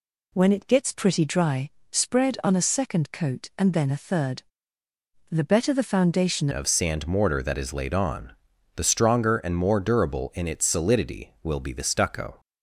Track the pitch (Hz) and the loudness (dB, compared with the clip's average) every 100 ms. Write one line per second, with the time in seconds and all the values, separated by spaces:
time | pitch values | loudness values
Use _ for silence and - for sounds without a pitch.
0 | _ _ _ 190 190 202 - 262 - - | _ _ _ 2 4 2 2 2 2 0
1 | 202 170 151 180 165 131 139 _ - - | 0 2 0 2 0 0 -4 _ -6 -4
2 | - 247 262 240 208 185 - - 262 175 | 0 2 0 0 2 2 2 -2 0 -2
3 | 143 - 151 123 - - 190 170 139 143 | -2 -2 -4 -4 -10 0 2 2 0 -2
4 | - 180 131 131 _ _ _ _ _ _ | -2 -2 -2 -6 _ _ _ _ _ _
5 | _ _ _ 160 151 208 - 269 233 190 | _ _ _ -4 2 2 2 -2 0 2
6 | 180 175 180 - 143 127 - - 85 78 | 2 2 0 0 -2 -2 -2 0 0 -2
7 | 73 98 101 69 67 71 65 69 67 90 | -2 0 2 0 -2 -4 -4 -6 -2 -2
8 | 90 60 - - _ _ _ - - - | -2 -4 -12 -20 _ _ _ -4 -2 2
9 | 113 120 110 113 87 87 90 107 95 117 | 4 4 2 0 -2 0 2 0 2 2
10 | 82 67 67 - 85 76 - 85 85 117 | 2 -2 -6 -6 -6 -2 -2 0 2 0
11 | 71 50 - _ 82 71 67 64 - - | 0 -8 -16 _ -6 -4 -6 -6 -4 -2
12 | 98 - - - _ _ | -2 -4 -12 -14 _ _